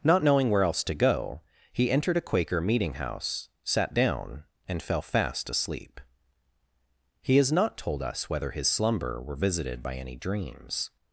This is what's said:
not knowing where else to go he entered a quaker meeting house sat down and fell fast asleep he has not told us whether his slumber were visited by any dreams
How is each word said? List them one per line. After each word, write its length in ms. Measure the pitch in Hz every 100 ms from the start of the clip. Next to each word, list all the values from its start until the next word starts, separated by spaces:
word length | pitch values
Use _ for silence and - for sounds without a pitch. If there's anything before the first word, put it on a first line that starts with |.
not 200 | 151 180
knowing 280 | 151 139 127
where 140 | 101
else 200 | 92 -
to 100 | -
go 480 | 76 131 73 50 57 _ _ _
he 180 | - 123
entered 260 | 127 - 170
a 60 |
quaker 380 | - 98 82 85
meeting 340 | 90 120 87
house 560 | 69 64 52 - - - _
sat 300 | - - 92
down 520 | 113 123 64 50 65 - _ -
and 140 | 85
fell 200 | - 82
fast 480 | - 117 82 - -
asleep 520 | - - 78 - - - _ _ _ _ _ _ _ _ _ _ _
he 160 | - 131
has 140 | 131
not 260 | 160 220 -
told 240 | - 71
us 280 | 65 - -
whether 220 | 76 67
his 180 | 73 69
slumber 520 | - 107 110 62 58
were 140 | 64
visited 480 | 71 95 85 65 62
by 120 | 65
any 200 | 65 65
dreams 760 | 64 90 104 76 64 - - - _ _